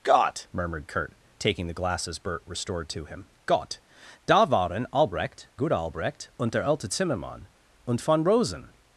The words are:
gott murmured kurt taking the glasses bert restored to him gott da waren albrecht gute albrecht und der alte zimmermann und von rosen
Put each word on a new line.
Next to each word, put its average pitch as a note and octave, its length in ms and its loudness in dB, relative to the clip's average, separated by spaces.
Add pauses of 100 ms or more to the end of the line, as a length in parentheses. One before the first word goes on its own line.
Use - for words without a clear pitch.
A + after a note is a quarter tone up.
gott - 480 4
murmured E2+ 360 -4
kurt - 260 -4 (240)
taking G2 300 0
the E2+ 60 -8
glasses F2+ 440 -4
bert E2+ 280 -6
restored F2 440 -6
to D#2+ 160 -8
him D#2 220 -16 (180)
gott - 340 0 (460)
da F#3 200 6
waren G2+ 460 2
albrecht A2 640 0
gute D3 200 0
albrecht E2 600 -4
und A#2 160 -2
der A2 120 0
alte D3 240 0
zimmermann A#2+ 600 -4 (360)
und A#2+ 160 0
von D#3 240 2
rosen E3+ 440 2 (280)